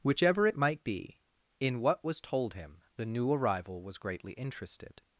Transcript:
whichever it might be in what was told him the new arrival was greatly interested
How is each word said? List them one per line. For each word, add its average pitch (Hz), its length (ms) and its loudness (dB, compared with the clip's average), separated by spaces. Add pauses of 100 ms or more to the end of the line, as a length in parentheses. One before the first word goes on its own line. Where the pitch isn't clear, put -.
whichever 180 440 6
it 214 100 4
might 143 300 0
be - 380 -6 (380)
in 127 220 0
what 147 220 2
was 160 180 -2
told 127 320 -2
him 78 300 -14 (160)
the 113 80 -4
new 120 260 0
arrival 98 500 0
was 95 160 -12
greatly 92 360 -6
interested - 680 -10 (180)